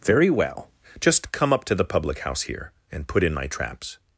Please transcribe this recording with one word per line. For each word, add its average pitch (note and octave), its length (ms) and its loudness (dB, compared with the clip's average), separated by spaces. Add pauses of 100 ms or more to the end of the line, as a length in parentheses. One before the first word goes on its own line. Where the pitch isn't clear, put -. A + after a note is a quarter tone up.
Very D#3 260 4
well. F#2+ 400 -2 (280)
Just - 320 2
come C#3+ 220 2
up B2+ 120 0
to G#2 100 2
the F#2 100 2
public D#2 340 -2
house C2 240 -4
here, - 300 -8 (200)
and D2+ 180 -8
put F#2 160 4
in D#2+ 80 2
my C#2 160 -4
traps." - 500 -10 (180)